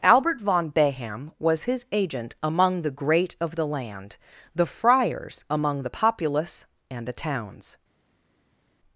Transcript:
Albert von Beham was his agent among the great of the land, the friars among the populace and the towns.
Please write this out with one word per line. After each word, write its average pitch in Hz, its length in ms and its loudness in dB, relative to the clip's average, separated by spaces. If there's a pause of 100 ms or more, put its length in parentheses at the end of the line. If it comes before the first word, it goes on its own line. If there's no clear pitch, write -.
Albert 247 380 4
von 180 280 2
Beham 135 680 0
was 160 260 2
his 247 280 -2
agent 151 500 -4
among 180 400 2
the 151 80 -2
great 156 480 0
of 160 180 -4
the 160 100 0
land, 110 500 -8 (380)
the 170 100 2
friars 226 840 0
among 147 320 0
the 127 80 -4
populace 165 760 0 (240)
and 120 180 -8
the 123 80 -6
towns. 117 640 -6 (1160)